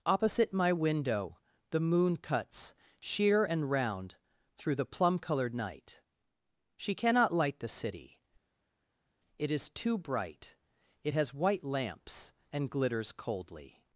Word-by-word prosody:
Opposite 220 +4 +3
my 180 -2 +4
window, 140 - 0 0.3
The 160 - +1
moon 175 +1 +4
cuts, - - -4 0.3
Sheer 205 +1 +4
and 160 -6 -1
round, 110 -9 -1 0.4
Through 150 - -1
the 140 0 -1
plum 180 0 +2
coloured 130 -7 -1
night. 110 -7 -8 0.7
She 200 - -2
cannot 235 -4 +5
light 145 -4 +2
the 115 - -5
city; - - -8 1.2
It 150 0 -1
is 150 +1 -2
too 230 +8 -1
bright. 130 - -5 0.5
It 150 0 -1
has 145 -3 0
white 190 +2 +2
lamps, 135 - -5 0.2
And 145 -2 -3
glitters 120 -5 0
coldly. 80 -7 -9
150 Hz, 130 wpm, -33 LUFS, 125-180 Hz, 1.2 s, cannot